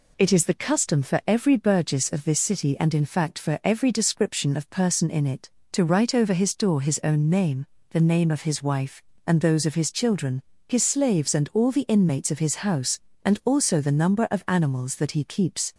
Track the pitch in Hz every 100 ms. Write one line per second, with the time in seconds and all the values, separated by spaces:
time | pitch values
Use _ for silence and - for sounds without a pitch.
0 | _ - 196 180 - 240 - 302 - 147
1 | 135 165 - 226 285 262 208 190 156 135
2 | - - 160 151 - 196 143 139 160 156
3 | 147 190 156 - - 147 - 220 262 220
4 | 202 - 202 - 143 139 - - 185 -
5 | 160 156 143 131 - - - - 165 180
6 | 233 247 208 180 196 - 202 147 139 151
7 | 156 151 151 190 175 131 139 - _ 165
8 | 165 170 165 151 156 143 139 139 135 -
9 | - - - 165 165 156 156 165 156 -
10 | 240 190 139 131 _ - - 247 - 285
11 | 269 180 143 160 147 214 247 285 - 214
12 | 175 135 - 143 156 - 208 151 123 -
13 | - - - 202 - 277 - 165 143 143
14 | 170 202 233 202 - 180 151 127 127 -
15 | 147 156 139 - 175 - -